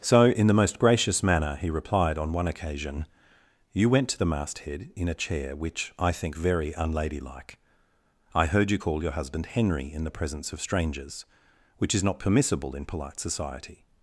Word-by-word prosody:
So, 120 -1 +8
in 120 -3 +5
the 105 - +7
most 105 -2 +4
gracious 115 -3 +5
manner, 80 -7 +2
he 80 +4 -4
replied 80 0 +1
on 80 +1 -3
one 85 0 -1
occasion: 75 -3 -6 0.7
"You 100 +4 +4
went 130 +1 +4
to - - 0
the 100 - 0
masthead 75 -2 -5
in 85 - -3
a 85 - -1
chair, 70 -4 -4
which 80 +2 -5
I 90 -1 +3
think 85 -3 -6
very 80 -2 0
unladylike. 75 -5 -5 0.7
I 80 0 +4
heard 105 +2 +3
you 100 - +2
call 80 -3 -3
your 85 - -1
husband 80 +5 -6
'Henry' 80 - -1
in 80 +1 -6
the 80 - -9
presence 75 -2 -5
of - - -9
strangers, 70 -4 -3 0.5
which - - +1
is - - +2
not - - 0
permissible 65 +1 +2
in 70 - -8
polite - - -9
society. - - -6
80 Hz, 185 wpm, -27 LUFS, 75-95 Hz, 0.7 s, So